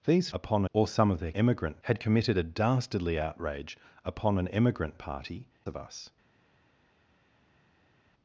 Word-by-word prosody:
These 170 +3 +3
upon, 105 -3 0
or 110 0 +5
some 110 -3 +4
of 95 - 0
their 80 0 -6
emigrant 100 -6 +1
had 120 -4 0
committed 110 -2 +3
a 90 - +3
dastardly 105 -2 0
outrage 75 -2 -6 0.3
upon 105 -2 0
an 90 0 -1
emigrant 105 -7 +1
party - - -10 0.2
of - - -8
us. - - -12
105 Hz, 130 wpm, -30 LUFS, 85-115 Hz, 0.3 s, or